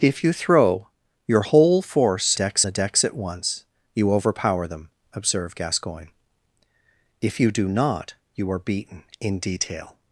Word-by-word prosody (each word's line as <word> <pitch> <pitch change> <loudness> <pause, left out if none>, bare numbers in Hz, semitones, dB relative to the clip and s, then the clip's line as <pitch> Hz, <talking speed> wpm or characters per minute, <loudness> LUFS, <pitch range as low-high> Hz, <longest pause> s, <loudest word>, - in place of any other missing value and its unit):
"If 140 -1 +2
you 165 0 +3
throw 150 - +3 0.4
your 110 -3 +3
whole 160 - +6
force 140 - +2
decks 100 +1 +2
the 100 - -2
decks 100 +1 +2
at - - -4
once, 90 -4 -5 0.3
you 105 -2 +1
overpower 100 -4 0
them," 80 -1 -14 0.2
observed 100 -4 -2
Gascoigne; - - -5 1.1
"if - - -3
you 115 - +4
do 105 -2 -2
not, 125 +10 -2 0.2
you 95 -2 -5
are 95 - -2
beaten 100 +3 -7 0.2
in 100 -4 -4
detail." 90 0 -6
100 Hz, 150 wpm, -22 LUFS, 95-115 Hz, 1.1 s, whole